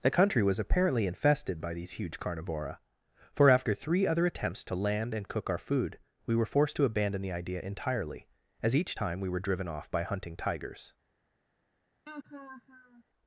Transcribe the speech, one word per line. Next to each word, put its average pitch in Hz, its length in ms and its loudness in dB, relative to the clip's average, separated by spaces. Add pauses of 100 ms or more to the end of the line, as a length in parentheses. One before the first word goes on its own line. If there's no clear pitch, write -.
The 135 100 4
country 190 300 4
was 98 180 4
apparently 131 460 4
infested 92 560 2
by 85 140 -4
these 87 160 -6
huge - 280 -6
Carnivora, 80 600 -4 (520)
for 139 200 6
after 127 240 4
three 185 320 0
other 165 180 2
attempts 110 400 -4
to 92 100 -4
land 104 380 0
and 107 140 -4
cook - 220 -4
our 87 100 -2
food 123 400 -2 (260)
we 117 100 2
were 113 100 2
forced 143 340 2
to 147 80 4
abandon 104 380 0
the 95 100 -4
idea 87 280 -4
entirely, 98 680 -4 (340)
as 113 140 2
each 180 200 0
time 92 280 -2
we 95 80 -2
were 90 100 0
driven 92 300 -2
off 76 200 -8
by 85 140 0
hunting 87 320 -6
tigers. - 560 -6 (2250)